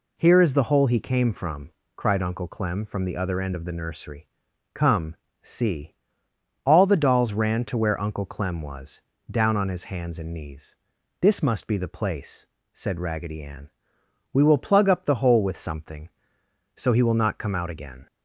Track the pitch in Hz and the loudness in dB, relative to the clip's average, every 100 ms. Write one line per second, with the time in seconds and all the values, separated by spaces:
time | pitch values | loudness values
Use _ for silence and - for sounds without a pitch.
0 | _ _ 165 180 170 135 117 143 135 117 | _ _ 6 6 6 4 4 4 4 2
1 | - 127 120 - 87 73 71 _ _ - | 0 0 2 0 -6 -6 -10 _ _ -2
2 | 113 98 90 87 90 - 90 92 107 98 | 0 2 0 -4 -8 -4 -4 -2 -4 -4
3 | 92 78 92 92 95 90 85 85 82 80 | -2 -2 -2 -2 -2 -4 -4 -6 -6 -8
4 | - 73 _ _ _ _ _ - 147 104 | -12 -14 _ _ _ _ _ 0 2 2
5 | 80 - _ _ - - 117 78 73 _ | -2 -10 _ _ -8 -2 -2 -2 -8 _
6 | _ _ _ _ _ _ - 160 190 190 | _ _ _ _ _ _ 4 4 6 4
7 | 143 127 120 104 107 113 123 117 110 - | 4 2 2 0 0 0 -2 0 0 0
8 | 104 101 98 - 95 85 73 69 71 - | -2 -4 -8 -4 -4 -4 -6 -10 -12 -16
9 | _ _ - 113 110 107 98 90 - 90 | _ _ -6 0 2 2 0 -4 -6 -6
10 | 85 82 80 82 73 71 - _ _ _ | -6 -6 -8 -8 -10 -14 -18 _ _ _
11 | _ _ 190 214 135 110 - 101 87 - | _ _ 2 2 0 -2 -2 -4 -4 -4
12 | 101 78 - - - _ _ - 110 87 | -4 -4 -10 -14 -18 _ _ -8 -6 -4
13 | 85 80 78 78 71 69 71 _ _ _ | -4 -4 -6 -10 -10 -14 -16 _ _ _
14 | _ _ _ 135 147 147 - 202 196 180 | _ _ _ 2 4 4 4 2 4 0
15 | - 120 127 120 98 85 - 80 - 76 | 0 2 4 4 2 -2 -4 -6 -8 -14
16 | 80 _ _ _ _ _ _ - 131 117 | -14 _ _ _ _ _ _ -4 2 4
17 | 117 113 110 - 104 95 85 78 69 65 | 4 2 0 -2 -4 -2 -4 -8 -12 -14
18 | 67 _ | -20 _